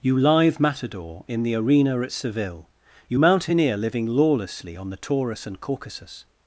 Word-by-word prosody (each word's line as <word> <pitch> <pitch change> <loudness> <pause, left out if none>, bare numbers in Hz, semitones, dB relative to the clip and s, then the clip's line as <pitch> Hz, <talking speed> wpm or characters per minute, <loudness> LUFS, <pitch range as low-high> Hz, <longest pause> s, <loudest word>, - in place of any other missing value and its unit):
You 130 0 +2
lithe 160 +3 +4
matador 105 - -3
in 115 -1 -3
the 115 0 -1
arena 130 +2 +3
at 130 - -6
Seville! 100 - -6 0.4
You 125 +2 0
mountaineer 165 - +4
living 115 +2 -3
lawlessly 115 - 0
on 95 0 -10
the - - -10
Taurus 120 0 -4
and 95 -2 -11
Caucasus! 135 -2 -10
125 Hz, 160 wpm, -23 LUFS, 105-145 Hz, 0.4 s, lithe